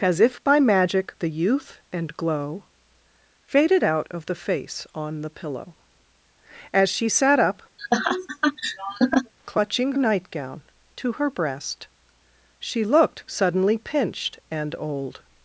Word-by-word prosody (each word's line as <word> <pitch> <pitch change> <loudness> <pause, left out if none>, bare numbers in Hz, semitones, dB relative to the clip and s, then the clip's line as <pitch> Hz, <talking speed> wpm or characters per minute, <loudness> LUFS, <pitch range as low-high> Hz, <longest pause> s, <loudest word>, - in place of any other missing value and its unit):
As 180 -2 +2
if 245 +3 +4
by 285 +1 +6
magic 190 -6 +3
the 165 - -1
youth 190 - -1
and 165 -3 -5
glow 155 +2 -3 0.8
faded 320 +6 +4
out 155 0 +1
of 170 -2 -9
the 180 - -3
face 175 0 -4
on 155 0 -6
the 155 - -6
pillow. 155 0 -10 1.0
As 195 0 +5
she 225 +5 0
sat 275 +5 +5
up, - - +2 1.8
clutching 245 +6 0
nightgown 180 - -1 0.3
to 245 - -2
her 290 +5 -1
breast, 150 - -5 0.7
she 230 -3 -2
looked 305 +9 +4
suddenly 190 +2 +2
pinched 255 - -2
and 155 0 -4
old. 140 -3 -6
185 Hz, 120 wpm, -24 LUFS, 155-240 Hz, 1.8 s, by